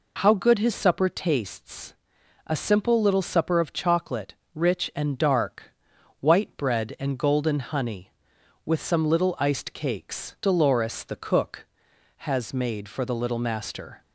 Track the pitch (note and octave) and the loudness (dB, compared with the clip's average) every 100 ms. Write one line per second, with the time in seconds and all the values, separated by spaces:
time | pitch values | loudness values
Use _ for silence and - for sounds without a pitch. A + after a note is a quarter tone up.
0 | _ - G3+ G#3 A#3 G#3+ A3+ - F#3+ - | _ 2 2 4 4 4 2 2 0 2
1 | F#3 - F3+ C#3 G2 - - - - _ | -2 0 0 0 -2 -12 -18 -16 -18 _
2 | _ _ _ _ - D#3 - G#3 A3 A#3 | _ _ _ _ -6 -6 2 2 4 2
3 | G#3 F#3+ F#3 E3+ - F3 E3 - F3 F3 | 4 2 2 0 2 0 0 -2 0 0
4 | - A#2 F#2+ _ _ D#3 E3+ F3+ - - | 0 -8 -8 _ _ 0 0 0 -4 -4
5 | D3 C3 D3+ C3 G#2+ - - _ _ _ | -4 0 2 2 0 -6 -20 _ _ _
6 | _ _ C#3 F3+ G#3+ - C#3 A#2 A2+ - | _ _ 4 4 2 -4 0 0 -2 -4
7 | C#3 C3 D3 D3 D3+ C#3+ B2 D3 A#2+ G2 | -4 0 0 2 0 -2 -2 -4 -4 -6
8 | F2+ _ _ _ _ _ - D#3+ - E3 | -12 _ _ _ _ _ -4 -4 0 0
9 | D#3 E3 F#3 - C#3+ C#3 - - C#3+ G2+ | 2 2 0 0 -2 -2 -6 -6 -4 -4
10 | - - - - G3 F3+ D3 B2 A2+ - | -8 -14 -14 -4 0 4 4 4 0 -6
11 | - - - E3+ - - - _ _ _ | -10 -10 0 0 0 -12 -20 _ _ _
12 | _ _ - C3+ A#2 C3 B2 G#2+ G#2 - | _ _ -2 -2 -2 -4 -2 -4 -8 -6
13 | B2 A#2+ A#2+ A#2 A#2+ A2 - - E2 - | -4 -2 -2 -2 -2 -4 -6 -12 -14 -16
14 | _ | _